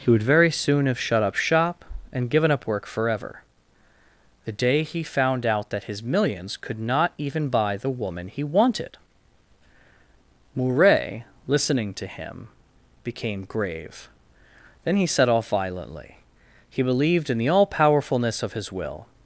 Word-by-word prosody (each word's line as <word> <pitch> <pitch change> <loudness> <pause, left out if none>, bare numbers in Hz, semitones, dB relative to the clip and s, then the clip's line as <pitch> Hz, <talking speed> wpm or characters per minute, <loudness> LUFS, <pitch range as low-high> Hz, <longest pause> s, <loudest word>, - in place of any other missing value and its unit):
He 130 - 0
would 115 -2 +5
very 165 +7 +6
soon 145 -2 +1
have 125 -2 -1
shut 115 -1 +1
up 100 -2 -1
shop 165 +2 +1 0.3
and 125 -3 -3
given 155 +4 +4
up 145 -4 0
work 105 -2 -4
forever, 110 -1 -3 1.1
the - - -6
day 125 +7 +2
he 160 +1 -5
found 130 -5 0
out 105 -2 0
that 100 -1 -5
his 105 +1 -8
millions 115 - -2
could 110 - -8
not 130 +10 +1
even 145 0 -3
buy 105 -5 0
the 130 +7 -4
woman 95 -9 -6
he 140 +9 -7
wanted! 205 - +1 1.6
Mouret, 130 - +3 0.3
listening 140 -7 +1
to - - -8
him, - - -13 0.6
became 110 -5 -6
grave. 85 -8 -7 0.8
Then 170 - +1
he 195 -2 +3
set 135 -6 +3
off 115 -1 +1
violently, 90 -2 -5 0.6
he - - -2
believed 145 +5 +2
in 125 - 0
the 115 +4 0
all 200 +4 +6
powerfulness 145 - +2
of - - -5
his - - -7
will. - - -8
125 Hz, 155 wpm, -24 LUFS, 110-150 Hz, 1.6 s, very